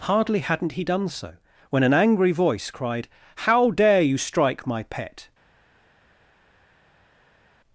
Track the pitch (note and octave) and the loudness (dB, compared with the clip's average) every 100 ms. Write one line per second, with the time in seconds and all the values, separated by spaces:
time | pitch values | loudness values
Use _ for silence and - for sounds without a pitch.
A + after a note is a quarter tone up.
0 | - G#3 A3 G#3+ C3 D#3+ E3+ - E3+ F#3 | 0 0 0 -2 -2 -4 -4 -6 -4 -4
1 | G3 - E2 E2 _ _ _ C3+ C3 C#3+ | -4 -8 -14 -16 _ _ _ 0 4 4
2 | A3 G#3+ F#3 E3 F3 G#2 - - B2 A#2+ | 4 4 2 2 0 -2 -8 -8 -8 -6
3 | - _ _ - - A#3+ B3 F3+ G#3+ G3 | -10 _ _ -6 0 2 2 4 4 4
4 | D3+ C3+ - F3 C#3 - - A2+ G#2+ - | 2 0 -2 0 0 -2 -6 -8 -8 -10
5 | G#2 - - _ _ _ _ _ _ _ | -12 -16 -20 _ _ _ _ _ _ _
6 | _ _ _ _ _ _ _ _ _ _ | _ _ _ _ _ _ _ _ _ _
7 | _ _ _ _ _ _ _ | _ _ _ _ _ _ _